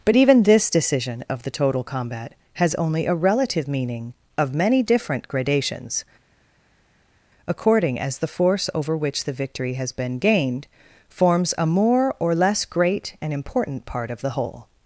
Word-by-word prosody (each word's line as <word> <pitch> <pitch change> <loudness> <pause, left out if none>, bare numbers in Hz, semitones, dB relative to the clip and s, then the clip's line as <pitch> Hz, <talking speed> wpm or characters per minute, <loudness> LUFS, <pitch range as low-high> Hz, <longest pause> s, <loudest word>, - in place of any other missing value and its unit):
But 215 - +4
even 265 -2 +8
this 215 +1 +6
decision 130 -7 0
of 130 -3 -5
the 135 - -6
total 135 -2 0
combat 120 -3 -7 0.2
has 175 -3 +1
only 160 -1 -1
a 175 - +1
relative 190 - +1
meaning 120 -4 -5 0.2
of 145 -3 0
many 210 - +3
different 230 - 0
gradations, 140 +1 -2 1.4
according 175 - +2
as 135 -1 -4
the 160 - -2
force 180 +4 +1
over 160 +1 -2
which 150 -2 -2
the 145 - -4
victory 130 -1 -5
has 130 0 -5
been 125 -1 -5
gained 145 - +1 0.4
forms 175 -2 +2
a 165 - 0
more 235 +10 +3
or 170 0 +1
less 190 +4 +2
great 175 +3 -1
and 155 -1 -4
important 140 - -4
part 120 -1 -6
of 120 - -9
the 135 - -3
whole. 130 - -6
155 Hz, 160 wpm, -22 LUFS, 130-185 Hz, 1.4 s, even